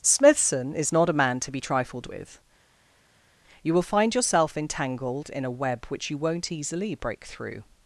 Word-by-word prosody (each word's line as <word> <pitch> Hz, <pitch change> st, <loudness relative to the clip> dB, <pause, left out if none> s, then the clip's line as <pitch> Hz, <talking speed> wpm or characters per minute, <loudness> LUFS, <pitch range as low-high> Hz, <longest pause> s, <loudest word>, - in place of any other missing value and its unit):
'Smithson 160 Hz, -, +6 dB
is 155 Hz, -4 st, 0 dB
not 165 Hz, +1 st, +4 dB
a -, -, +2 dB
man 130 Hz, -4 st, +2 dB
to 135 Hz, -, -5 dB
be 135 Hz, -1 st, -6 dB
trifled 125 Hz, -2 st, -3 dB
with. -, -, -14 dB, 1.2 s
You 160 Hz, +2 st, 0 dB
will 180 Hz, -, +4 dB
find 210 Hz, +5 st, +2 dB
yourself 170 Hz, -12 st, +3 dB
entangled 135 Hz, -2 st, -5 dB
in 140 Hz, -2 st, -6 dB
a 125 Hz, -, -4 dB
web 125 Hz, -2 st, -4 dB
which -, -, -6 dB
you 150 Hz, -, -5 dB
won't 165 Hz, +3 st, -3 dB
easily 165 Hz, +6 st, -5 dB
break -, -, -8 dB
through.' -, -, -12 dB
150 Hz, 175 wpm, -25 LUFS, 130-170 Hz, 1.2 s, Smithson